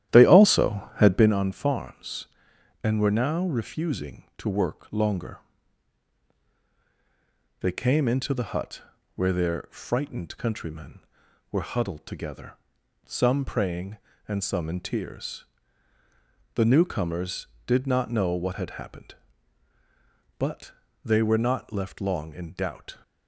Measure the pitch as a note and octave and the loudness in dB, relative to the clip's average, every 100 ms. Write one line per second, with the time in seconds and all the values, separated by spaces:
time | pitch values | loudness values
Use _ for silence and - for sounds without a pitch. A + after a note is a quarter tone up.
0 | _ A#2+ G#2 E3+ G#3+ - A1+ G2+ - - | _ 8 10 10 8 4 2 -2 -8 4
1 | G#2 F2+ G#2+ G2+ F#2+ - D3 A#2+ C2 - | 4 8 4 4 -2 -2 -2 -2 -6 -14
2 | - - - _ _ _ _ _ G#2+ G#2+ | -14 -12 -14 _ _ _ _ _ -2 2
3 | G#2 G#2+ C3+ E3 F#3 B2+ - - E3+ G2+ | 2 2 0 0 0 -2 -4 -4 -2 -4
4 | C#2+ B1 - - A2 G2 E2+ - - G#2+ | -6 -12 -20 -6 -2 0 0 -2 -8 0
5 | G#2+ F#2+ - - _ _ _ _ _ _ | 0 0 -6 -14 _ _ _ _ _ _
6 | _ _ _ _ _ _ _ _ _ _ | _ _ _ _ _ _ _ _ _ _
7 | _ _ _ _ _ _ F#2+ - B2+ D3+ | _ _ _ _ _ _ -4 0 0 2
8 | C3 B2+ - C3 G#2 E2 - - - _ | 2 -2 -2 -6 -4 -6 -6 -14 -20 _
9 | _ - F#2 F2+ F2 E2 - - - B2 | _ -2 0 2 0 -2 -8 -18 -4 -4
10 | D3 - E2+ - A#2 G#2+ E2 D#2 D2+ - | -2 -8 -10 -6 -6 -4 -8 -10 -14 -20
11 | _ _ _ _ _ G2 E2+ B2 G2+ D#2 | _ _ _ _ _ -6 -4 -4 -4 -6
12 | - D#2+ D#2+ C#2+ - - _ _ _ _ | -12 -8 -8 -10 -16 -20 _ _ _ _
13 | _ - B2 C#3 C3+ A#2+ F#2+ F2 F#2+ G#2+ | _ 0 2 2 -2 -2 -2 -2 -8 -14
14 | _ _ - G2+ - F#2 D#2+ F2 - A#2 | _ _ -6 -4 -2 -4 -2 -6 -4 -6
15 | D2+ A1 - - - _ _ _ _ _ | -6 -10 -12 -14 -20 _ _ _ _ _
16 | _ _ _ _ _ - A2+ C3+ F3 - | _ _ _ _ _ 0 4 4 2 0
17 | E2+ E2+ F2+ - - - - B2+ C3+ B2+ | -2 -4 -6 -8 -14 -18 -2 -2 2 -2
18 | - A#2 F#2 F2+ F2+ F2+ F2+ - C2 - | 0 -2 0 -2 -4 -6 -8 -8 -14 -16
19 | - - _ _ _ _ _ _ _ _ | -20 -20 _ _ _ _ _ _ _ _
20 | _ _ _ _ C#3+ - - _ _ _ | _ _ _ _ -4 -4 -18 _ _ _
21 | - A2 A2 A2 A#2+ B2+ - G2+ F#2+ - | 0 0 2 2 0 -4 -6 -8 -8 -6
22 | G2 F2 D#2 D#2 E2+ F2+ F#2 - - - | -4 -4 -6 -10 -12 -6 -6 -6 -18 -20
23 | _ _ | _ _